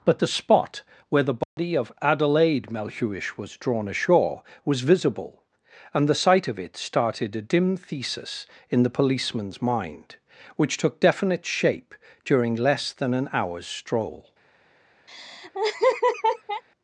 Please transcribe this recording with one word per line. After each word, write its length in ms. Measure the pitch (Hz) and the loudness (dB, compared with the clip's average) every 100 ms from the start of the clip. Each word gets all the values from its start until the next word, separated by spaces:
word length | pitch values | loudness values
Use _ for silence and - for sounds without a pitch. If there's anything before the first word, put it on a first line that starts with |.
But 180 | - 156 | 2 2
the 80 | 165 | 0
spot 560 | - - 180 - - _ - _ | -4 2 2 2 -12 _ -20 _
where 140 | 147 | 0
the 100 | 139 | 2
body 440 | 120 - - 175 160 | -2 -6 -6 -2 -2
of 140 | 113 - | -4 -2
Adelaide 680 | 151 151 147 151 165 135 101 | 0 2 4 4 4 2 -4
Melhuish 640 | 113 107 - 117 92 - - | -8 -8 -4 -4 -4 -8 -10
was 200 | 101 - | -12 -6
drawn 320 | 135 113 104 | -2 -2 -2
ashore 540 | 92 - 175 90 - - - | -4 4 4 4 -4 -14 -8
was 180 | - 135 | -2 -2
visible, 640 | 131 185 151 104 85 _ _ _ _ - - | 4 4 4 -2 -12 _ _ _ _ -20 -4
and 140 | 147 147 | 0 2
the 80 | |
sight 320 | 147 185 190 165 | 4 4 4 2
of 120 | 101 | -8
it 180 | 87 - | -10 -12
started 580 | - 143 117 - 113 | -4 0 0 -2 -4
a 60 | 110 | -4
dim 340 | 107 170 185 | 0 2 2
thesis 720 | 185 - 147 117 - - - - - _ | -2 -6 -8 -8 -10 -10 -14 -16 -20 _
in 140 | 123 | 2
the 120 | 123 | 2
policeman's 680 | 123 135 131 - 120 101 - | 2 0 0 -2 -6 -8 -4
mind 560 | 117 120 85 71 - - _ - - | -2 -2 -4 -12 -20 -20 _ -20 -14
which 220 | - 147 - | -2 -2 0
took 240 | 160 - | -2 4
definite 440 | 180 - 196 175 | 2 4 -2 -2
shape 480 | - - 165 85 _ - - - | -4 -2 0 -2 _ -20 -20 -20
during 320 | - 139 120 | 0 2 2
less 380 | 113 127 135 - | 0 0 0 -4
than 200 | - 131 | -4 -2
an 140 | 127 135 | -2 -2
hour's 340 | 131 92 87 90 | -2 -4 -6 -10
stroll. 640 | - - 120 95 73 _ _ _ _ _ _ _ _ - - - - 349 381 427 - 508 - 494 480 453 466 - 415 _ _ | -14 -4 -4 -4 -10 _ _ _ _ _ _ _ _ -20 -20 -20 -20 -14 -4 -4 2 2 4 0 2 -2 -2 -6 -10 _ _